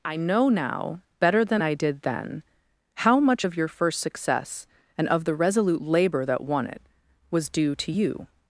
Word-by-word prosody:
I 155 - -5
know 190 +11 +2
now, 180 -4 -2 0.2
better 200 +6 +5
than 215 0 +1
I 155 -1 +1
did 145 -1 -2
then, - - -6 0.5
how 235 +4 +5
much 255 -7 +3
of 180 -2 -3
your 160 -1 -1
first 170 0 -1
success, - - -4 0.3
and - - -1
of 165 0 +1
the 160 - 0
resolute 180 +1 +2
labor 165 -4 +1
that 130 -2 -2
won 140 -2 -2
it, - - -14 0.5
was 165 -4 -1
due 150 -3 0
to 160 - -4
you. 200 +5 -2
165 Hz, 185 wpm, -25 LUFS, 155-200 Hz, 0.5 s, better